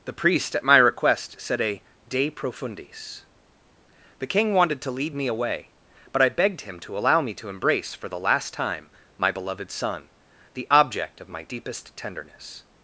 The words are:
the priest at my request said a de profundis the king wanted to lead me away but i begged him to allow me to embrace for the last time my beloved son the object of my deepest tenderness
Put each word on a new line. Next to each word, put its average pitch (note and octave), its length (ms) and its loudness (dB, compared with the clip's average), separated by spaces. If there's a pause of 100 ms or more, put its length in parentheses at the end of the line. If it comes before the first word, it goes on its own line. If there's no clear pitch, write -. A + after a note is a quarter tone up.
the - 80 -8
priest E3+ 420 0
at - 80 -2
my C3+ 140 8
request B2 600 4
said A#2+ 220 -2
a G#2+ 220 -2 (240)
de C3+ 240 -2
profundis - 920 -10 (960)
the C3+ 80 -6
king G#3+ 260 2
wanted E3+ 280 4
to C3+ 100 -4
lead C#3 240 -4
me C#3 140 -2
away A2 440 -4 (400)
but C3+ 100 2
i B2+ 80 6
begged F3+ 320 0
him F2+ 200 -12
to G2+ 160 -8
allow C#3 240 4
me A#2 120 -4
to G#2 160 -10
embrace G#2 440 -2
for - 140 -12
the F2+ 120 -6
last A2+ 340 0
time F2 360 -6 (280)
my F#2+ 140 2
beloved F#2+ 380 -6
son F2 400 -6 (440)
the B2+ 160 -10
object B2 500 4
of E2+ 80 -14
my E2 160 -10
deepest - 520 -10
tenderness - 680 -12 (200)